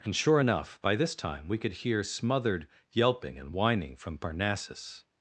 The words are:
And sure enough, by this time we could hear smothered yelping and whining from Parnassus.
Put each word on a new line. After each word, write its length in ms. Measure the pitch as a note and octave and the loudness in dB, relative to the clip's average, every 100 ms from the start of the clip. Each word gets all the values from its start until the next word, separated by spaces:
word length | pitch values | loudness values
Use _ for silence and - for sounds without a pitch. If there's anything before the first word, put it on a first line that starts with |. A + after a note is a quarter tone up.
And 120 | G#2+ | -2
sure 240 | F#2+ D#3 D#3 | 0 4 6
enough, 420 | B2+ F2+ C#2+ - | 6 2 -2 -2
by 140 | G2 | 0
this 200 | G#2+ E3 | 2 0
time 340 | - E2+ D2 D#2 | -2 -6 -6 -4
we 80 | A2+ | -2
could 160 | A2+ | -2
hear 300 | F2+ B2 A2 | -4 -2 0
smothered 640 | G2 - A#2 C3+ A#2 F2+ D#2 _ _ | -2 -4 0 0 0 -2 -6 _ _
yelping 460 | A2+ A#2+ B2 C2+ B1 | 4 4 4 -6 -10
and 160 | C#2 | -8
whining 440 | F2 A2+ A2 D2 C2 | 0 2 2 -2 -10
from 200 | - D2+ | -10 -6
Parnassus. 880 | E2+ D#2+ G2+ G2+ - - - - _ _ | -6 -2 -2 -2 -6 -12 -14 -18 _ _